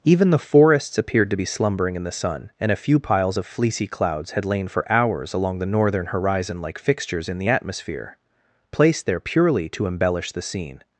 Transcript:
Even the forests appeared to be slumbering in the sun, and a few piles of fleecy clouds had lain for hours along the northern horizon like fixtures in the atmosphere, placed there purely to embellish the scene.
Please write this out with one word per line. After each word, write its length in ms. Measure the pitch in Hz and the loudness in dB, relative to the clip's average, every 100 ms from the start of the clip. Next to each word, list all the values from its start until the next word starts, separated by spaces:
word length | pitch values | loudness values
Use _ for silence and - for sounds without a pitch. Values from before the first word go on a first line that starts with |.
Even 280 | 156 175 190 | 6 6 6
the 80 | 156 | 2
forests 580 | - 147 156 143 - - | 6 6 8 6 0 -4
appeared 320 | - 117 101 | 0 0 2
to 80 | |
be 80 | 98 | 0
slumbering 540 | 92 - 107 95 92 90 | -4 -2 0 0 -2 -4
in 80 | |
the 60 | 87 | -8
sun, 400 | - 92 73 - _ | -6 -6 -6 -12 _
and 140 | 107 | -2
a 60 | 101 | -2
few 240 | - 147 | 2 0
piles 360 | - 98 95 98 | 2 0 2 -2
of 120 | - | -6
fleecy 400 | - 120 - 101 | -2 -2 -2 -6
clouds 440 | - 90 78 - | -2 -2 -2 -4
had 140 | - 98 | -4 -2
lain 220 | 101 92 | -4 -2
for 220 | - - | -4 0
hours 420 | 110 120 80 67 | 0 2 -2 -4
along 240 | 95 92 92 | -4 -2 -2
the 80 | 92 | -2
northern 420 | 107 107 98 87 | 2 2 0 -4
horizon 540 | 95 95 95 92 87 | -2 0 -2 -4 -8
like 160 | 80 - | -10 -4
fixtures 500 | - 139 - 85 80 | -2 -2 -2 -6 -6
in 120 | 90 | -4
the 100 | 98 | -2
atmosphere, 720 | 127 95 - - 71 53 - _ _ _ _ _ | -2 -2 -10 -8 -10 -10 -18 _ _ _ _ _
placed 340 | - 156 151 - | 2 2 2 -2
there 160 | 85 | -4
purely 480 | - 165 170 120 82 | 0 2 2 2 -4
to 160 | - 98 | -4 -4
embellish 460 | 90 92 90 - | 0 0 0 -6
the 100 | 87 | -10
scene. 400 | - 101 78 67 _ | -8 -8 -8 -14 _